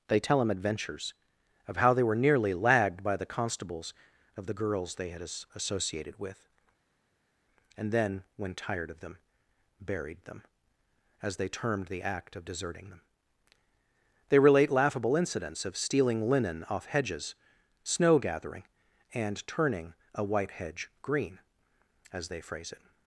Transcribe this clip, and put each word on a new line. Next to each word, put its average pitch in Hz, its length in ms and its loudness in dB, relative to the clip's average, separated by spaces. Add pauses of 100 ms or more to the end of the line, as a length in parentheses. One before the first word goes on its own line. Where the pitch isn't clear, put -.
They 107 120 4
tell 139 220 4
him 113 100 2
adventures 95 600 -4 (540)
of 95 100 -6
how 123 160 6
they 123 100 4
were 110 120 4
nearly" 120 380 4
lagged 98 500 4
by 98 140 0
the 92 80 -6
constables;" 87 680 -6 (440)
of 101 80 -12
the 110 80 -6
girls 98 420 -2
they 92 140 -6
had 85 120 -10
as - 240 -10 (100)
associated 82 640 -4
with, 98 280 -10 (1300)
and 107 160 -2
then, 101 320 0 (120)
when 92 180 -6
tired 85 360 -6
of 85 100 -14
them," 85 180 -12 (640)
buried" 87 440 -8
them, - 200 -16 (760)
as 101 140 -4
they 95 120 -2
termed 101 400 -4
the 90 140 -6
act 92 340 -6
of 90 80 -12
deserting 87 460 -10
them; 87 120 -20 (1300)
they 139 100 10
relate 143 300 8
laughable 131 460 2
incidents 85 500 -4
of - 100 -6
stealing 117 540 2
linen 95 340 0
off 98 220 -4
hedges, 110 500 -4 (460)
"snow 165 360 6
gathering", 85 460 -2 (500)
and 104 320 -4
"turning 95 480 -2 (200)
a 107 100 -2
white 101 280 0
hedge - 380 -10 (120)
green," 120 380 -4 (720)
as 85 160 -8
they 85 120 -8
phrase 82 320 -12
it. - 100 -18 (260)